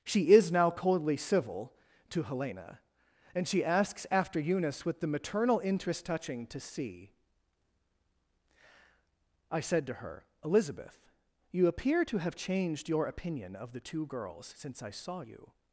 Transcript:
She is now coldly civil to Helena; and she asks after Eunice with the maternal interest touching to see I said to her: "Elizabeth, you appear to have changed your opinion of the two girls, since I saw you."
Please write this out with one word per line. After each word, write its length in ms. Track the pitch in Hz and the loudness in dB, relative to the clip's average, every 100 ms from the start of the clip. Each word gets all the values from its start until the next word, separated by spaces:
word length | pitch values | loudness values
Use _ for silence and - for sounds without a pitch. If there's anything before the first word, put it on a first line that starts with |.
She 300 | - 208 156 | 2 2 10
is 180 | 214 170 | 10 10
now 200 | 175 170 | 4 4
coldly 460 | 170 185 185 151 143 | 4 2 2 2 -2
civil 580 | - 196 113 90 131 _ _ _ _ | 2 2 2 -8 -10 _ _ _ _
to 140 | 170 | -6
Helena; 560 | 113 127 135 92 85 - _ _ _ _ - | -4 -4 -6 -8 -14 -18 _ _ _ _ -8
and 140 | 180 180 | -4 0
she 160 | 190 | 0
asks 420 | 151 180 202 - - | 2 2 2 -4 0
after 280 | 190 175 170 | 0 2 -2
Eunice 460 | 151 190 160 139 | 0 0 0 -2
with 140 | 170 160 | -6 -2
the 80 | 160 | -2
maternal 520 | 147 - 208 240 226 | -2 -2 0 2 2
interest 460 | 190 190 - 160 | 2 0 -2 -4
touching 420 | - 160 - 123 117 | -4 -6 -4 -8 -8
to 120 | 139 | -10
see 540 | - - 123 87 98 _ _ _ _ _ _ _ _ _ _ _ _ _ _ _ - - - _ _ _ _ _ _ | -10 -8 -8 -8 -18 _ _ _ _ _ _ _ _ _ _ _ _ _ _ _ -20 -20 -20 _ _ _ _ _ _
I 80 | 160 | -6
said 260 | - 170 131 | 0 0 0
to 80 | |
her: 300 | 120 95 76 _ _ | -8 -10 -12 _ _
"Elizabeth, 640 | 156 202 160 - - - _ _ _ _ _ | 2 2 2 -8 -14 -18 _ _ _ _ _
you 160 | 180 175 | 4 4
appear 380 | 165 262 339 | 4 0 2
to 140 | 339 214 | 2 -2
have 160 | 170 | -4
changed 520 | - - 190 180 147 - | -6 -4 0 0 -2 -2
your 180 | 156 131 | 0 0
opinion 480 | - 175 151 92 | -4 -6 -6 -6
of 180 | 98 117 | -10 -10
the 80 | 123 | -10
two 240 | - 160 151 | -8 -6 -6
girls, 460 | 131 98 82 - | -6 -6 -8 -16
since 260 | - 147 120 | -12 -12 -10
I 100 | 110 | -10
saw 300 | - - 180 | -8 -8 -10
you." 340 | 117 - 113 _ _ | -10 -16 -20 _ _